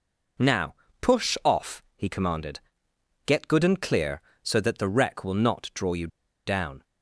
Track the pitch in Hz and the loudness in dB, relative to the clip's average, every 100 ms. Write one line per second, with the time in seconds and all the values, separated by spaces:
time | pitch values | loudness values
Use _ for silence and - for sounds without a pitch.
0 | _ _ _ - 131 113 76 _ _ _ | _ _ _ 0 2 2 -2 _ _ _
1 | - 247 - - - 95 - - _ _ | 2 2 2 0 2 0 -2 -14 _ _
2 | 98 - 92 80 76 69 _ _ _ _ | -6 -2 -2 -2 -6 -12 _ _ _ _
3 | _ _ - 147 - 156 175 190 - 110 | _ _ 0 0 2 2 4 0 0 0
4 | 73 71 _ _ - 113 110 - 101 110 | 0 -6 _ _ -2 0 0 -2 0 2
5 | 123 - 95 98 117 - - - 95 87 | 0 -2 -4 2 2 0 -10 -4 -4 -2
6 | 82 _ _ _ - 98 80 67 _ _ | -6 _ _ _ -4 -4 -4 -10 _ _